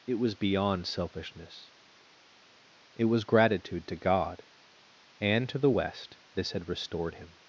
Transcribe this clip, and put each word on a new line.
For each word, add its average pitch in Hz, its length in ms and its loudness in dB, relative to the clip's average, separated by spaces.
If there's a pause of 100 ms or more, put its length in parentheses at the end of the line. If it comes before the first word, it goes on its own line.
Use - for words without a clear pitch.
It 127 100 -2
was 110 200 0
beyond 98 520 2
selfishness. - 840 -8 (1200)
It 113 100 0
was 113 180 2
gratitude 107 640 2
to 90 80 -6
God 90 480 0 (760)
and 110 300 2
to 139 100 -6
the 139 120 4
West 85 480 -2 (160)
this - 180 -4
had 85 160 -6
restored 85 480 -6
him. 82 220 -20 (100)